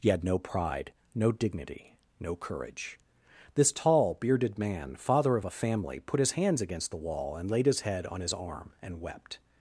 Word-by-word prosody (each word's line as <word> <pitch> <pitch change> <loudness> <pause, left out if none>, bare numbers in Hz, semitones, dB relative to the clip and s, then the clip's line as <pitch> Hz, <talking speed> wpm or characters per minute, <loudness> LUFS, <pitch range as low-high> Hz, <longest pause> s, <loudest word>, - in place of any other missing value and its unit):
He 110 - +5
had 90 -4 +3
no 90 0 +1
pride, - - -4 0.2
no 115 0 +3
dignity, 110 -3 -5 0.2
no - - -5
courage. - - -8 0.6
This 145 -1 +7
tall, 160 0 +5
bearded 120 -3 +2
man, 90 -11 -4
father 135 - +4
of 105 - -5
a 90 - -6
family, 110 0 -2
put 145 - -1
his 130 -1 +5
hands 175 - +2
against 90 -4 -4
the - - -7
wall 75 -3 -5
and 85 +4 -6
laid 115 +4 +2
his 140 -2 +5
head 95 -4 -3
on 90 - -7
his 85 - 0
arm - - -10
and 85 -3 -11
wept. 85 -3 -11
105 Hz, 195 wpm, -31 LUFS, 90-130 Hz, 0.6 s, This